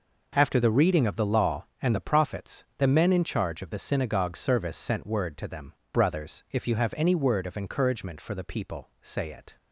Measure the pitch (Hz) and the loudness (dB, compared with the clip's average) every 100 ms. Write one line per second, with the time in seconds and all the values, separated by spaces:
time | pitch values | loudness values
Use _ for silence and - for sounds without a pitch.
0 | _ _ _ 143 143 127 113 113 175 180 | _ _ _ 2 4 4 4 4 4 4
1 | 113 95 104 110 90 73 - _ 131 104 | 2 0 2 4 2 -2 -10 _ 0 0
2 | - 151 151 139 - - _ - 139 147 | 2 2 2 -4 -10 -14 _ 0 2 4
3 | 180 180 170 123 90 82 85 104 - 139 | 4 2 2 0 0 -4 -6 -6 -2 0
4 | 123 101 87 85 - 123 85 - - 107 | 0 0 0 -2 0 0 0 -4 -4 -4
5 | 92 107 90 73 92 78 71 _ _ 117 | -2 -2 -2 -4 -8 -8 -12 _ _ 2
6 | 110 82 76 - _ 127 - 110 113 - | 2 0 -8 -14 _ -4 -2 0 0 0
7 | 165 180 135 104 90 101 98 - 131 123 | 0 2 2 0 -2 -6 -6 0 0 0
8 | 92 80 - 95 - 110 95 76 - _ | -6 -10 -8 -8 -6 -8 -6 -10 -10 _
9 | - - 80 62 - _ _ | -8 -6 -6 -10 -18 _ _